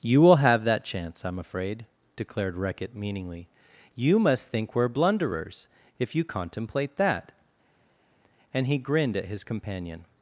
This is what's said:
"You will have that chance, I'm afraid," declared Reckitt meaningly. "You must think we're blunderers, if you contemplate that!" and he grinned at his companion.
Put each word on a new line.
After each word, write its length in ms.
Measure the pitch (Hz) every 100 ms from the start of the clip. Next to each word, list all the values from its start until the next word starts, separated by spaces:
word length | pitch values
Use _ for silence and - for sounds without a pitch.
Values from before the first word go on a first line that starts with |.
"You 200 | 117 131
will 160 | 175 165
have 260 | 139 117
that 200 | 113 110
chance, 400 | - 95 85 -
I'm 140 | 92 90
afraid," 480 | 82 92 95 110 113 _ _
declared 400 | - 107 - 95
Reckitt 400 | 87 95 - 95
meaningly. 520 | 101 104 101 90 85 87 _ _ - _ -
"You 220 | 131 208
must 320 | 196 127 -
think 240 | 110 110
we're 140 | 120 120
blunderers, 800 | 123 175 214 147 82 87 - - _ _ _
if 180 | 123 156
you 80 |
contemplate 760 | 160 98 87 - 113 139 143 -
that!" 340 | 196 92 - _ _ _ _ _ _ _ _ _ _ _ _
and 140 | 131 131
he 100 | 143
grinned 400 | 127 156 139 98
at 80 |
his 180 | 90 101
companion. 600 | - 113 - 95 87 82 87 _